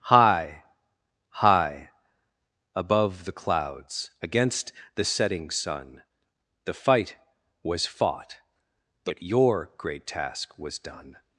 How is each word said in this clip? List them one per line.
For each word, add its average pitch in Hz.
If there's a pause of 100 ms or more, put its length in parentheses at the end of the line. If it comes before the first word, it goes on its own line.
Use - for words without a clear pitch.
High, 92 (640)
high, 82 (840)
above 92
the 92
clouds, 73 (100)
against 120 (220)
the 104
setting 95
sun, 67 (640)
The 90
fight 120 (460)
was 85
fought, - (680)
but 85
your 101
great 73
task -
was 76
done. - (220)